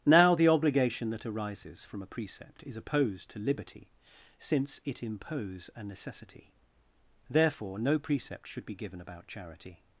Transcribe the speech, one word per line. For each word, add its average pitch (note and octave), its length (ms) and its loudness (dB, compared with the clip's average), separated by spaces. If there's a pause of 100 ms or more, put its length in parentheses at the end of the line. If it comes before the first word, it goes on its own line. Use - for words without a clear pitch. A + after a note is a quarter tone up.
Now F3 280 10
the E3 140 6
obligation C3+ 640 4
that A2+ 140 -6
arises G#2 580 -6
from - 180 -10
a F#2+ 60 -10
precept - 560 -10
is A#2 120 -10
opposed A2+ 560 0
to - 80 -10
liberty, - 540 -4 (460)
since C#3 440 -2
it B2+ 200 -6
impose G#2 720 -8
a A2+ 80 -12
necessity. - 720 -12 (760)
Therefore B2+ 480 2
no C#3 220 2
precept - 480 -4
should - 180 -10
be G#2+ 100 -8
given F#2 240 -10
about F2 280 -14
charity. F2 560 -14 (160)